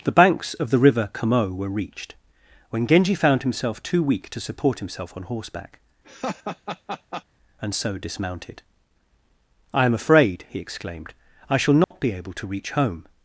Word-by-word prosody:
The - - 0
banks 175 0 +6
of - - -4
the 130 - +5
river 120 -6 +5
Kamo 115 -4 +1
were 100 +1 -5
reached, 100 -2 -7 0.6
when 115 +1 -2
Genji 180 +5 +6
found 150 -8 +3
himself 120 -3 -3
too 175 - +1
weak 145 -4 -1
to - - -9
support - - -2
himself - - -9
on 90 - -10
horseback, 110 +3 -10 1.8
and 105 -2 -3
so 100 -3 -2
dismounted. 90 0 -8 1.1
"I 130 -2 +4
am 120 - +3
afraid," 115 - +5
he - - -7
exclaimed, 80 -2 -11 0.4
"I 135 - +3
shall 145 +3 +4
not 180 +4 +3
be 125 -6 -1
able 90 0 -11
to 105 - -9
reach 100 0 -7
home." 120 - -1
115 Hz, 160 wpm, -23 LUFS, 100-140 Hz, 1.8 s, banks